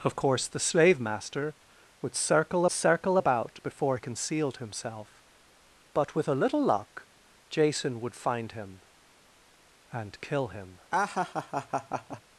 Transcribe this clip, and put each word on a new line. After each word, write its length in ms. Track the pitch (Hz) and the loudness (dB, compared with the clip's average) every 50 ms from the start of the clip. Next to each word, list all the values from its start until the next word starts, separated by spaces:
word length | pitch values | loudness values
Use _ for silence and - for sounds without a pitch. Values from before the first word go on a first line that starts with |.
| - | 0
Of 120 | 135 - | 0 0
course 320 | - - 139 131 117 - | 2 2 2 2 2 -2
the 120 | - - 127 | -6 -6 -4
slave 400 | - - - 175 156 180 180 131 | -4 2 6 8 8 8 8 6
master 560 | 117 107 107 104 - - - 143 143 156 - _ _ _ - - - - _ _ | 0 -4 -4 -6 -8 -8 -6 -6 -6 -6 -8 _ _ _ -20 -20 -20 -20 _ _
would 140 | - 131 - | -8 -6 -4
circle 500 | - - - 151 156 156 - - 180 175 180 | -4 0 4 4 4 4 2 0 2 2 2
circle 480 | - - - 165 165 - - 196 180 | 2 2 4 4 4 4 2 2 2
about 420 | 190 180 143 127 117 113 - _ - | 4 4 4 2 2 0 -4 _ -10
before 340 | - 143 - - 151 139 131 | -10 -10 -4 -2 0 0 0
concealed 600 | 120 - 131 117 - - - 151 156 156 139 - | -2 -4 -8 -6 -6 -4 -4 -2 0 0 -2 -2
himself, 640 | - 123 107 101 - - 117 110 110 107 - - - _ _ _ _ _ _ _ _ _ _ _ _ _ _ | -6 -12 -10 -10 -10 -10 -10 -10 -10 -16 -16 -20 -20 _ _ _ _ _ _ _ _ _ _ _ _ _ _
but 240 | _ 165 143 - - | _ 0 0 2 0
with 120 | 165 147 | -2 0
a 60 | 165 139 | 0 2
little 300 | 135 185 262 - 302 277 | 2 2 2 2 2 4
luck 420 | 185 113 98 107 _ _ - - _ _ _ _ _ - _ _ _ | 4 2 2 0 _ _ -20 -20 _ _ _ _ _ -20 _ _ _
Jason 500 | - 160 151 151 143 - - 143 123 113 | 2 2 2 2 2 -2 -4 -4 -4 -4
would 160 | 117 120 - | -6 -8 -8
find 360 | - - 139 123 117 113 107 | -4 -2 -2 -2 -2 -4 -8
him. 280 | 101 113 104 98 95 92 - _ _ _ _ _ _ _ _ _ _ _ _ _ _ _ _ _ _ _ _ _ | -10 -12 -12 -12 -16 -20 -20 _ _ _ _ _ _ _ _ _ _ _ _ _ _ _ _ _ _ _ _ _
And 260 | - 117 107 101 - - | -10 -8 -8 -10 -12 -14
kill 260 | - - 151 143 135 | -8 -4 -2 -2 -2
him. 320 | 110 92 107 95 92 92 - - _ - 180 202 190 - 190 175 - - 160 - - - 143 - - - 131 - - - - - - 143 - _ _ _ | -4 -8 -14 -14 -16 -18 -20 -8 _ 0 0 0 0 -2 -4 -4 -4 -4 -8 -8 -6 -8 -8 -6 -4 -6 -6 -4 -4 -8 -8 -8 -10 -16 -16 _ _ _